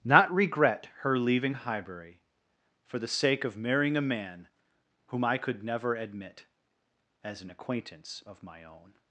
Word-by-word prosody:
Not 140 +7 +8
regret 180 -6 +3
her 135 -2 +2
leaving 125 +3 +2
Highbury 95 -9 -8 0.7
for 125 - -6
the 115 -1 -6
sake 135 +3 +2
of 125 -6 -4
marrying 140 +7 +1
a 145 - +2
man 100 -10 -5 0.6
whom 125 -1 -3
I 120 +2 +2
could 125 -5 -6
never 120 +1 -2
admit 105 -4 -11 0.8
as 105 -2 -10
an 95 - -14
acquaintance 115 +5 -9
of - - -20
my 80 0 -18
own! 80 +4 -23
120 Hz, 150 wpm, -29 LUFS, 100-130 Hz, 0.8 s, Not